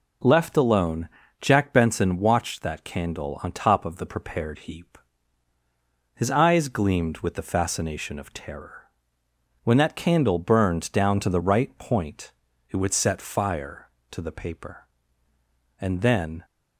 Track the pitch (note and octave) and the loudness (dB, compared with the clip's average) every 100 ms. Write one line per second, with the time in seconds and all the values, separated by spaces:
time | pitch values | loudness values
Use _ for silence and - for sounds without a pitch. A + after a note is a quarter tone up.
0 | _ _ B2 D#3+ D#3+ - B2 G#2 E2+ D#2+ | _ _ 4 4 4 0 4 2 2 -4
1 | E2+ _ _ _ - C#3 C#3 B2+ A#2 - | -8 _ _ _ 2 2 4 4 4 2
2 | F#2+ F2+ G#2 A#2 - - - D#2 - F2+ | 0 2 2 2 -2 -10 -8 -8 -10 -6
3 | E2+ D#2+ D2 C#2 - - A2+ G2 - E2+ | -6 -6 -8 -6 -8 -2 2 2 0 -10
4 | F2+ - - - D#2 D2+ - D#2+ - - | -10 -10 -8 -8 -8 -10 -14 -16 -18 -20
5 | _ _ _ _ _ _ _ _ _ _ | _ _ _ _ _ _ _ _ _ _
6 | _ _ A#2+ C#3 E3+ E3+ C#3+ A#2 G2+ F2+ | _ _ -2 4 4 4 0 0 2 2
7 | E2 D#2 F2 - - F2+ E2+ - D#2+ D2+ | 0 -4 -6 -6 -4 -2 -2 -4 -6 -8
8 | - D2 C#2 - - D2 - - _ _ | -10 -12 -14 -16 -14 -14 -16 -20 _ _
9 | _ _ _ _ _ _ - B2 D#3 - | _ _ _ _ _ _ 0 2 2 0
10 | - E3+ A#2+ F2 F2+ A2+ G2+ E2+ - G#2 | 0 2 2 0 2 4 4 0 -2 0
11 | G2 G2+ G2 F2 F2 G#2 C#3 _ - A2+ | 2 0 0 0 2 2 0 _ -2 -2
12 | D2+ - - _ _ _ _ G2 G2 - | -2 -12 -20 _ _ _ _ -4 -2 0
13 | G#2+ F#2 - - G2+ E2 C#2 - - _ | -2 -4 -6 -4 -2 -4 -8 -14 -20 _
14 | _ - D#2+ - F2 E2 - - _ _ | _ -10 -10 -10 -12 -12 -16 -18 _ _
15 | _ _ _ _ _ _ _ _ G2 F#2 | _ _ _ _ _ _ _ _ -6 0
16 | A#2+ A2+ D#2+ D#2+ - _ _ | 0 0 -2 -10 -16 _ _